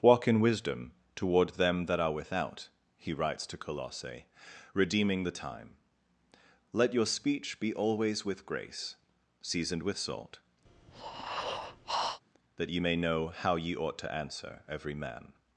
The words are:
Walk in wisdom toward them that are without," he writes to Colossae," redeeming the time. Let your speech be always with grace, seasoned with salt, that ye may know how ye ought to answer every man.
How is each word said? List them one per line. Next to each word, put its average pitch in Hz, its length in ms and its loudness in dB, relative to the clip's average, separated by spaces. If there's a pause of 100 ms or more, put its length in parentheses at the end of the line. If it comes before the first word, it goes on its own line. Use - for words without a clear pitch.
Walk 120 240 10
in 113 120 6
wisdom 104 540 2 (220)
toward 90 360 4
them 90 340 2
that 85 140 0
are 80 120 2
without," 76 580 -6 (260)
he - 160 -8
writes 76 340 -4
to - 120 -12
Colossae," 64 720 -10 (460)
redeeming 98 500 2
the 87 80 -2
time. 58 440 -12 (960)
Let 117 220 2
your 113 120 4
speech - 540 -2
be 107 140 -2
always 107 500 0
with 98 220 -4
grace, - 500 -8 (460)
seasoned 82 420 -2
with 95 140 -2
salt, - 420 -8 (2250)
that 85 140 -2
ye 87 100 2
may 87 160 4
know 82 320 2
how 87 280 0
ye 85 200 -2
ought 78 220 -4
to - 160 -8
answer - 520 -10
every 76 280 -6
man. 69 400 -10 (220)